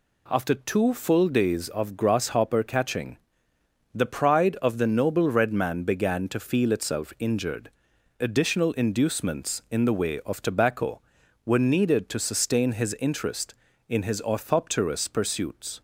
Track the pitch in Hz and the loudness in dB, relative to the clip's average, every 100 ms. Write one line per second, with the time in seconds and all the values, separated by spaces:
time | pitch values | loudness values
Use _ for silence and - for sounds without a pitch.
0 | _ _ - 127 - 131 - 214 233 240 | _ _ -4 -2 0 -2 0 2 2 0
1 | - 165 185 127 92 85 85 104 104 95 | 2 4 4 2 2 0 -4 -6 -6 0
2 | 107 113 - 120 113 113 110 131 127 92 | 2 2 2 0 2 0 0 -2 -2 -6
3 | 65 - _ _ _ _ _ _ _ 110 | -8 -14 _ _ _ _ _ _ _ -2
4 | 123 - 143 156 185 - 127 117 117 110 | -2 2 4 4 2 2 -2 2 2 2
5 | 147 160 165 117 110 104 90 87 87 95 | 2 2 2 2 2 2 0 -2 -2 0
6 | 101 90 92 110 - 123 120 107 - 76 | 0 0 -4 -6 -2 0 2 0 -2 -4
7 | 78 - 113 110 90 64 - _ _ _ | -6 -6 -2 -2 -4 -8 -14 _ _ _
8 | _ _ 120 110 160 185 165 131 117 101 | _ _ 0 0 0 0 0 2 0 2
9 | 156 - 95 71 - - _ 113 120 101 | 0 0 -4 -4 -8 -10 _ 0 0 2
10 | 85 76 - 98 - 92 120 - - - | -2 -4 -6 -4 -2 2 2 2 -6 -6
11 | _ _ _ _ - 123 127 156 196 131 | _ _ _ _ 0 2 4 2 2 2
12 | 98 113 - 107 - 120 127 110 113 104 | 0 -6 -4 -4 0 0 0 -2 -4 -2
13 | 135 147 76 - - - _ _ _ 117 | -4 -2 -6 -6 -12 -14 _ _ _ -2
14 | 98 101 110 110 - 160 - - 87 71 | -2 -4 -2 -4 0 0 0 -2 -2 -2
15 | - - 101 - 82 - - - | -4 -4 -4 -4 -6 -6 -14 -12